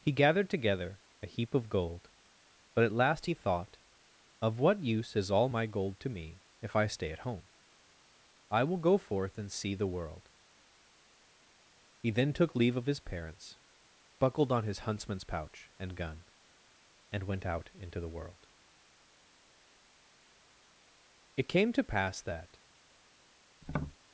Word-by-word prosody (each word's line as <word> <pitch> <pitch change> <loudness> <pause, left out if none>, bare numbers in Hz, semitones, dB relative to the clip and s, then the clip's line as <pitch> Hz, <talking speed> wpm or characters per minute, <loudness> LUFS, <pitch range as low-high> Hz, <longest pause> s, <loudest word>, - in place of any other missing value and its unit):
He 150 - +2
gathered 150 +8 +6
together 100 -3 0 0.2
a - - -9
heap 115 -1 -4
of 125 -6 +2
gold, 85 -4 -2 0.6
but 115 - +6
at 115 - +5
last 130 +10 +3
he 170 - +1
thought, 90 - -2 0.6
"Of 110 0 +1
what 165 - +5
use 110 0 -1
is 100 -2 +2
all 110 +6 +5
my 115 -3 0
gold 100 -2 -3
to 135 - -3
me 85 -4 -11 0.2
if 110 -2 -8
I 105 0 +6
stay 105 - -4
at 80 +10 -10
home? 120 -7 -6 1.0
I - - +5
will 180 +7 +1
go 180 +4 +6
forth 95 - -3
and 100 -2 -8
see 100 +1 -2
the 100 -1 -1
world." 85 -3 -8 1.7
He 115 +2 0
then 130 +6 +3
took 170 0 +3
leave 120 0 +4
of 125 - -2
his 145 0 +1
parents, 80 -3 -11 0.6
buckled 135 +1 +4
on 120 -3 +3
his 100 -2 -5
huntsman's 105 -2 -4
pouch 80 -6 -8
and 95 -1 -8
gun, 85 -1 -8 0.9
and 100 -1 -3
went 95 0 -4
out 85 -3 -4
into 90 -2 -10
the 85 -1 -7
world. 85 +1 -13 2.9
It 135 - 0
came 205 +7 +5
to 275 - +3
pass, 95 - -1
that 85 +1 -9
105 Hz, 145 wpm, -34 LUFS, 95-125 Hz, 2.9 s, gathered